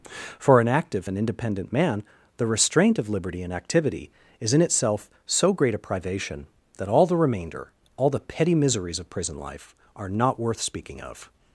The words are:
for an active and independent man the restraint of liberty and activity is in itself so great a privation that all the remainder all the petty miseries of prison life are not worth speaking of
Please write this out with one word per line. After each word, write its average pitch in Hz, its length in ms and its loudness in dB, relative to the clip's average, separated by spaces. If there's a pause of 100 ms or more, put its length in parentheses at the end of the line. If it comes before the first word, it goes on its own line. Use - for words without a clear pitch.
(380)
for 131 200 8
an 113 80 4
active 120 420 -2
and 95 100 -4
independent 107 560 -4
man 123 300 0 (340)
the 120 100 -2
restraint 175 500 2
of 107 120 -4
liberty 90 340 -4
and 90 100 -6
activity 92 580 -2 (280)
is 113 140 0
in 151 80 6
itself 117 480 0 (160)
so - 280 2
great 127 220 2
a - 40 -8
privation 90 680 -6 (300)
that 92 100 -6
all 131 180 6
the 175 120 0
remainder 85 540 -2 (260)
all 135 120 2
the 135 100 0
petty 165 360 0
miseries 110 440 0
of 87 100 -12
prison 85 300 -6
life 71 380 -14 (200)
are 98 140 -8
not 120 280 0
worth 113 220 -4
speaking - 400 -10
of 64 300 -16 (240)